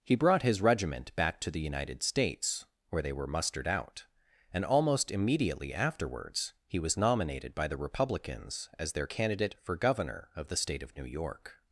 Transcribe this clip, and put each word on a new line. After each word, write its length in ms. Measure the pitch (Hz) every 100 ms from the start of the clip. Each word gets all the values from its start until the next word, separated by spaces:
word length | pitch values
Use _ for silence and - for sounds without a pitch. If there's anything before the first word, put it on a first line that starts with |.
He 120 | -
brought 260 | 120 160 190
his 200 | 123 101
regiment 540 | 110 117 90 64 64
back 240 | - 82 -
to 100 | -
the 80 | 80
United 440 | 78 69 69 65
States, 640 | - - 107 - - - - _ _
where 120 | 85
they 120 | 71
were 140 | 69 69
mustered 400 | 78 80 67 80
out, 380 | 92 - - - _ _ _ _
and 120 | 92
almost 460 | 98 139 156 139 -
immediately 640 | 98 104 147 101 65 69
afterwards 800 | 76 143 - 67 62 - - - _ _
he 120 | 90
was 180 | 80 -
nominated 560 | 110 120 80 67 62
by 140 | - 76
the 100 | 71
Republicans 920 | 71 - 135 90 - 60 - - - -
as 140 | 80
their 140 | -
candidate 520 | 69 - 110 101 104 -
for 140 | - -
governor 520 | 123 127 76 82 - -
of 120 | 73
the 80 | 87
State 260 | - 71
of 140 | 65 69
New 80 |
York. 540 | 64 71 80 - - - _